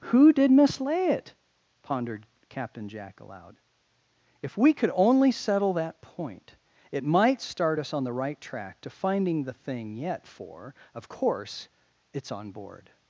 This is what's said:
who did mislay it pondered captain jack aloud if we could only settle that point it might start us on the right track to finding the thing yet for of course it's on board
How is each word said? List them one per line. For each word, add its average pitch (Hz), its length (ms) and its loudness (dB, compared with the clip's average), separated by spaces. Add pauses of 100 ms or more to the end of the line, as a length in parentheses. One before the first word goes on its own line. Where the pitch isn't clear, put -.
who 285 280 8
did 269 180 4
mislay 285 560 4
it - 280 -2 (480)
pondered 117 440 -6 (220)
captain 113 400 -10
jack 101 300 -14
aloud 98 380 -20 (840)
if - 160 -8
we 277 160 4
could 208 200 0
only 262 380 4
settle 202 420 0
that 160 280 -4
point - 540 -12 (360)
it 139 120 -4
might 196 400 2
start 160 380 -2
us 147 140 -6
on 143 120 -2
the 123 80 -4
right 135 280 -6
track 101 400 -12
to 151 100 -14
finding 185 540 -2
the 131 80 -8
thing 113 440 -10
yet 143 300 -8
for 90 480 -16 (200)
of - 160 -14
course - 600 -6 (440)
it's - 180 -10
on 104 220 -10
board 95 380 -16 (200)